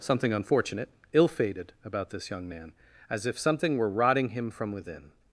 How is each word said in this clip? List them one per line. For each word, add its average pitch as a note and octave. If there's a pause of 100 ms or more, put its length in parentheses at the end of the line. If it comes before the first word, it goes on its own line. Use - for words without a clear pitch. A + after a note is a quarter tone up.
Something B2
unfortunate, A2 (240)
ill D#3+
fated G2 (120)
about G2+
this -
young F2+
man, E2 (380)
as A2
if A#2+
something D#3
were A2+
rotting B2
him A#2
from A2
within. D#2+ (220)